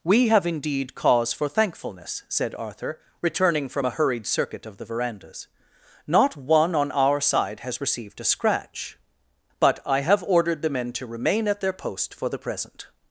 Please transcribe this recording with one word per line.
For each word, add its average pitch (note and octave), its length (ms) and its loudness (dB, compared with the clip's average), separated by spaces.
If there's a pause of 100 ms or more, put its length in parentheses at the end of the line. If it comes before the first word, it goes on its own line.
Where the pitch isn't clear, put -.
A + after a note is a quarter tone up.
"We A3+ 260 4
have G3 180 4
indeed D3 480 -4
cause A#2+ 360 4
for - 160 -2
thankfulness," B2+ 800 -4
said A#2 280 -4
Arthur, A2+ 440 -8 (220)
returning D#3+ 480 0
from C3+ 160 -2
a C3 60 0
hurried B2 360 0
circuit - 400 -4
of G2+ 120 -12
the A2 80 -10
verandas, A2+ 640 -6 (600)
"not G3+ 300 4
one D#3 400 4
on C#3+ 160 2
our C#3+ 280 2
side G#2+ 420 -2
has B2 200 -8
received A#2 400 -6
a - 20 -8
scratch. - 760 -2 (600)
But C3+ 260 6
I C#3 160 2
have F3+ 220 2
ordered E3+ 380 2
the D#3 80 0
men B2 240 -2
to B2 140 -8
remain D3 400 0
at G3+ 140 -2
their F#3+ 120 -2
post - 400 -6
for B2+ 160 -4
the C3+ 80 -2
present." - 480 -8 (260)